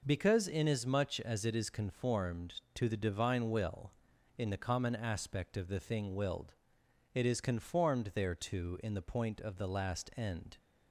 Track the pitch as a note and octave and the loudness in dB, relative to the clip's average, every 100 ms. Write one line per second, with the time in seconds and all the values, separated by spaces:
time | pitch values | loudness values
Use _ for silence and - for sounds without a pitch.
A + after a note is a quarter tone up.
0 | C3+ C#3+ F#3+ A3+ F#3+ D#3 D3+ C#3 B2 C#3 | 2 4 6 6 4 2 4 4 2 2
1 | C#3 - - A2 A2+ A2+ G#2+ - G#2 - | 2 -2 -2 0 2 0 -2 -2 -4 -2
2 | B2+ A2 F2+ F2 F2+ - _ - A#2+ A2 | 0 2 0 -2 -6 -10 _ -2 0 2
3 | G#2+ G2+ A#2+ B2 A2+ A2 F2 - - - | 0 2 2 2 2 0 0 -4 -16 -18
4 | _ _ _ - A2 G2 - B2 B2 A2+ | _ _ _ -6 -2 -2 0 0 0 0
5 | A#2 G#2 - F#2+ F2 G2+ F2+ G2 - A2+ | -2 -4 -2 -4 -4 -6 -4 -4 -2 -4
6 | G#2 F#2+ G2+ F2 G2 _ _ _ _ _ | -2 -2 -2 -2 -6 _ _ _ _ _
7 | _ C3+ B2 - - A#2 - E3+ E3 B2+ | _ 0 2 2 0 -2 0 2 4 2
8 | G2+ G#2 F#2+ F2 - F#2+ F2 F2+ A2 G2+ | 0 0 0 -2 -4 -4 -2 -4 -4 -4
9 | - A#2+ A2+ G#2+ A2 F2+ F#2+ G2 F#2+ E2+ | -2 -2 -2 -4 -8 -4 -2 0 0 -2
10 | - - A2 E2+ F#2+ - _ _ _ | -6 -6 -4 -4 -8 -18 _ _ _